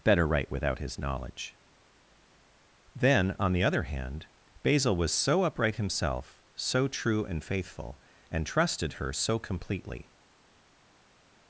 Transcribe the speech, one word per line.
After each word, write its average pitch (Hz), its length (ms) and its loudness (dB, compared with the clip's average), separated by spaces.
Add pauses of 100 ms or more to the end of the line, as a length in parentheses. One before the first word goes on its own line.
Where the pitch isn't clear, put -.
Better 87 240 6
write 73 240 2
without 67 280 -2
his 69 180 -6
knowledge. 67 600 -6 (1400)
Then, 113 440 4
on 92 140 4
the 90 100 4
other 139 200 2
hand, 67 440 -6 (360)
Basil 131 340 4
was 85 160 2
so 175 300 2
upright 113 340 0
himself, 78 680 -4 (120)
so - 320 0
true 110 380 0
and 80 180 -4
faithful, 87 580 -8 (320)
and 80 140 0
trusted 156 480 -2
her 69 180 -6
so 113 280 -2
completely. - 680 -6 (1400)